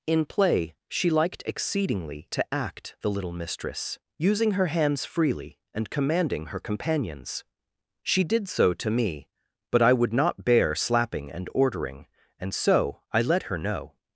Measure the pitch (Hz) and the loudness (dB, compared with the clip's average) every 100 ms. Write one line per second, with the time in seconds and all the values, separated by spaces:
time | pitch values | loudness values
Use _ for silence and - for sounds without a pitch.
0 | - 160 151 - 190 107 82 _ _ - | 2 0 2 2 4 4 0 _ _ -2
1 | 175 156 175 - - - - 202 196 101 | 2 2 0 -2 -8 -6 -4 -2 0 -2
2 | 78 76 - - - 143 113 - - - | -2 -8 -6 -6 -4 -4 -6 -8 -18 -6
3 | 104 101 90 87 85 - 73 - - - | -2 -2 -4 -4 -6 -6 -6 -6 -8 -10
4 | _ _ 170 208 220 196 175 165 147 143 | _ _ 0 2 0 2 0 2 2 0
5 | - - 160 82 73 - _ 110 110 151 | -2 0 2 0 -6 -16 _ -6 -4 -2
6 | 139 170 156 80 78 92 - 107 - 160 | 0 0 0 -2 -4 -8 -4 -4 0 0
7 | 98 71 65 - - _ _ _ _ _ | -2 -6 -10 -12 -12 _ _ _ _ _
8 | - - 165 226 202 - 95 87 110 117 | -2 0 2 0 0 2 2 2 0 0
9 | 107 76 - _ _ _ _ 120 113 127 | 0 -4 -12 _ _ _ _ 4 6 4
10 | 117 117 165 - 107 120 85 76 - 120 | 2 2 0 -2 4 4 4 0 0 0
11 | 120 76 71 85 90 120 135 95 67 67 | 0 -4 -6 -8 -4 0 0 0 -6 -8
12 | - _ _ _ 92 - - 160 73 - | -18 _ _ _ -6 -2 2 4 2 -4
13 | _ 110 120 180 - 85 92 87 71 _ | _ -2 0 -2 -2 -4 -2 -4 -6 _
14 | _ | _